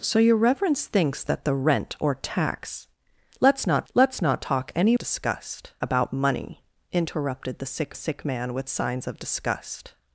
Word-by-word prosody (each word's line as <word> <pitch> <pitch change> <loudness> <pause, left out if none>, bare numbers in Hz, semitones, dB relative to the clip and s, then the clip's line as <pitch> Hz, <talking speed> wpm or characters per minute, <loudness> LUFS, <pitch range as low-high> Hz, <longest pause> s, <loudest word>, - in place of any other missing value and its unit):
"So 220 - +3
your 225 0 +7
Reverence 275 - +2
thinks 160 -10 +1
that - - -2
the 145 - +1
rent 140 +2 +1
or 145 -3 +1
tax" - - -4 0.5
"Let's 270 +1 +5
not - - +2
let's 260 -3 +5
not 135 -6 +2
talk 130 -1 -2
any 215 +8 +5
disgust - - -4
about 125 -1 +1
money," 135 0 -1 0.3
interrupted 145 -7 -2
the 135 - -6
sick 145 +3 -5
sick 155 -2 -6
man 125 -3 -3
with 135 +1 -5
signs 125 0 -2
of - - -7
disgust. - - -4
145 Hz, 160 wpm, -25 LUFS, -, 0.5 s, your